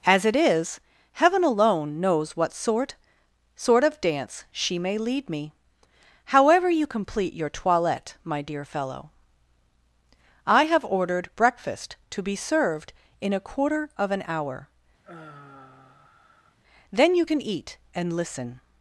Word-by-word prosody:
As 190 +2 +6
it 220 - +3
is, 270 - +2 0.4
Heaven 360 +3 +5
alone 205 - +2
knows 165 -4 0
what 165 -1 -1
sort 235 +4 -2 0.6
sort 240 +1 +4
of 305 0 +2
dance 145 -7 -3
she 180 -1 -2
may 190 +4 -2
lead 245 +3 -4
me. 150 -1 -7 0.7
However, 320 +7 +7
you 315 -3 +2
complete 210 -6 -4
your 155 -2 -5
toilette, 170 +1 0
my 150 -3 -5
dear 145 -1 -9
fellow. 140 0 -8 1.4
I 290 - +7
have 320 -1 +2
ordered 180 -1 -2
breakfast 245 +2 0 0.2
to 205 - -6
be 200 0 -4
served 200 - -1 0.3
in 200 +1 -2
a 195 - -1
quarter 300 +6 -2
of 200 0 -1
an 200 0 -2
hour. 150 -5 -6 2.2
Then 300 - +5
you 340 -2 +3
can 315 -2 -1
eat 215 -7 -7 0.2
and 175 -1 -4
listen." 125 -7 -7
195 Hz, 135 wpm, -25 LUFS, 165-275 Hz, 2.2 s, However